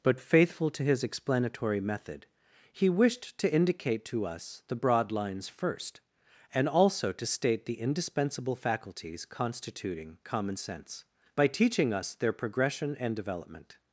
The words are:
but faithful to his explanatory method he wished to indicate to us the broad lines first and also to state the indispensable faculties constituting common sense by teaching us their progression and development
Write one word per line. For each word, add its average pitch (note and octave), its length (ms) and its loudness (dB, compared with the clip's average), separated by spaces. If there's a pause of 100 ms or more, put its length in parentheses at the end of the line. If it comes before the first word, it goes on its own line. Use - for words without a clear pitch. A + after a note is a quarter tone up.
but B2+ 160 4
faithful E3 520 4
to - 120 -6
his C3+ 200 2
explanatory A#2 760 0
method G2 460 -6 (480)
he F#3+ 160 2
wished A3+ 480 2
to F3+ 160 0
indicate D#3 520 2
to A2 200 -2
us - 420 -10
the C3 80 -4
broad A#2 360 2
lines G2+ 360 -4
first - 540 -6 (520)
and C3+ 140 2
also D#3+ 440 4
to - 140 -6
state A2+ 400 0
the A#2 140 -6
indispensable C#3 760 -2
faculties F#2+ 680 -6
constituting F2+ 1000 -6
common G2+ 340 -4
sense - 500 -12 (300)
by D3 120 4
teaching D3+ 460 2
us F#2+ 220 -4
their A2+ 180 0
progression C3+ 640 -2
and A2+ 200 -4
development F2+ 640 -10 (140)